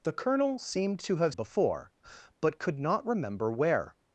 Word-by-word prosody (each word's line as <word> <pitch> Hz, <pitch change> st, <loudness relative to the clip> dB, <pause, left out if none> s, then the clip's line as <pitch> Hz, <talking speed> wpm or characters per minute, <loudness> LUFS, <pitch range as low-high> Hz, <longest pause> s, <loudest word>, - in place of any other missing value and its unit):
The 160 Hz, -, -1 dB
colonel 270 Hz, -, +2 dB
seemed 195 Hz, -4 st, -2 dB
to 190 Hz, -1 st, 0 dB
have 165 Hz, -4 st, +2 dB
before, 110 Hz, -5 st, -1 dB, 0.5 s
but 155 Hz, -1 st, +1 dB
could 175 Hz, -6 st, -2 dB
not 180 Hz, +11 st, +1 dB
remember 110 Hz, -, -1 dB
where. 150 Hz, +8 st, +1 dB
170 Hz, 160 wpm, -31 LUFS, 150-215 Hz, 0.5 s, colonel